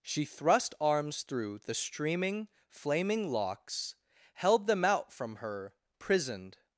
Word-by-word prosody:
She 150 -1 -2
thrust 165 - +3
arms 150 0 +2
through 105 -6 -5
the 115 +2 -7
streaming, 185 - -1 0.2
flaming 190 +9 0
locks; - - -3 0.4
held 205 +3 +4
them 205 -5 +3
out 200 +1 +3
from 110 -2 -8
her, 100 -3 -8 0.2
prisoned. 125 - -1
150 Hz, 125 wpm, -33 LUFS, -, 0.4 s, held